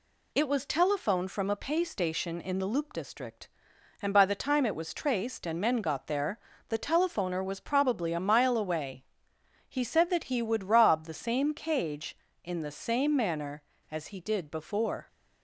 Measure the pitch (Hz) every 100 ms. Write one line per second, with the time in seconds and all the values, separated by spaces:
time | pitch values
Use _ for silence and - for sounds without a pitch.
0 | _ _ _ - 285 277 - 302 381 403
1 | - 185 185 - 196 202 - 311 339 -
2 | 165 156 175 170 180 185 190 247 302 170
3 | 143 - 120 _ - _ _ _ - _
4 | 202 202 190 196 277 294 247 147 165 -
5 | 302 208 247 - 175 165 208 247 175 139
6 | - 147 147 220 - - _ 220 - 330
7 | 370 - 185 185 190 196 - 285 269 196
8 | 170 170 190 226 254 233 196 170 139 139
9 | _ _ _ _ _ _ _ 254 240 320
10 | 349 349 - 247 226 220 190 226 214 160
11 | 160 156 - 247 294 302 320 302 165 147
12 | - - _ _ - 175 151 - - 233
13 | 294 294 202 151 143 147 _ _ _ 156
14 | - 196 190 214 147 160 - 208 226 123
15 | - _ _ _